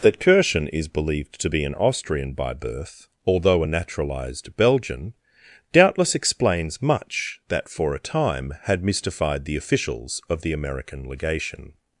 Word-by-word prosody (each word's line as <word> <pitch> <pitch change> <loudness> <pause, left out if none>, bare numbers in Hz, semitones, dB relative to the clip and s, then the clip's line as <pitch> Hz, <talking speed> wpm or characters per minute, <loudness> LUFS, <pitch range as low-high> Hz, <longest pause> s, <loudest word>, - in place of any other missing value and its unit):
That 435 - +6
Kirschen 185 - +5
is 80 -1 -4
believed 75 -1 -4
to - - +1
be 75 -2 0
an 70 - -5
Austrian 70 -3 0
by 65 -2 -4
birth, - - -10 0.2
although 90 -2 +4
a - - 0
naturalized 70 -6 -5
Belgian, 115 - +2 0.6
doubtless 180 +1 +7
explains 80 -2 +1
much - - -1
that - - -2
for - - -2
a - - -8
time 65 +2 -2
had 95 -2 0
mystified 80 -8 -2
the 75 0 -3
officials 65 -2 -2
of 85 -1 -3
the 80 - -2
American 70 -3 -7
Legation. 80 +4 -5
80 Hz, 145 wpm, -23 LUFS, 70-90 Hz, 0.6 s, doubtless